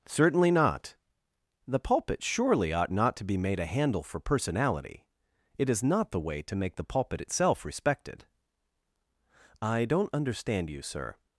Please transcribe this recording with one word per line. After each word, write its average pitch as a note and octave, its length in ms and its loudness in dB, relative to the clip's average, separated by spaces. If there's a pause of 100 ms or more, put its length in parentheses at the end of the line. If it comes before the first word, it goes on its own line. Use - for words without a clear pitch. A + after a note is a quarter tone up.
"Certainly F3 460 4
not." C#3 440 2 (720)
"The C3 120 0
pulpit - 440 0
surely E3 500 2
ought E2+ 180 0
not G#2+ 260 2
to - 80 -10
be G2 120 0
made F#2 240 0
a E2 60 -2
handle G#2+ 360 0
for - 180 -10
personality. G#2+ 840 -2 (520)
It C3+ 100 0
is A2+ 160 0
not F#3+ 280 0
the F#2 80 -2
way D2+ 220 -4
to - 140 -8
make F#2+ 200 -4
the E2+ 80 -6
pulpit A#2+ 360 -2
itself - 440 0
respected." - 600 -4 (1400)
"I A#2 220 2
don't E3+ 300 0
understand A#2 560 -2
you, C#2 120 -10
sir." B1 340 -8 (220)